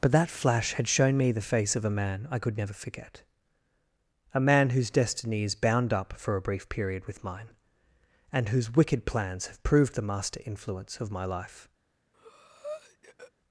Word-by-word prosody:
But 140 - +4
that 160 +3 +5
flash 120 -8 +1
had 115 - -2
shown 135 +4 +5
me 130 -2 +4
the 110 -2 -1
face 105 0 +1
of 120 - -2
a 110 - +1
man 100 +2 -3
I 125 -3 -3
could 115 -3 -3
never 105 -1 -5
forget 95 - -13 1.1
a 135 - +1
man 140 0 +6
whose 125 -4 +1
destiny 110 -1 0
is 105 0 -1
bound 115 +2 +2
up 95 0 -2
for 105 - -3
a 95 - -3
brief 100 0 -5
period 95 -3 -4
with 105 - -12
mine, 95 +4 -10 0.8
and 125 -5 0
whose 120 -2 +1
wicked 145 -2 +3
plans 95 -5 -4
have - - -20
proved 145 -5 +4
the 125 - -2
master 100 -1 -4
influence 100 -2 -9
of 115 -4 -6
my 95 -2 -6
life. 95 -1 -8
110 Hz, 180 wpm, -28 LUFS, 100-125 Hz, 1.1 s, man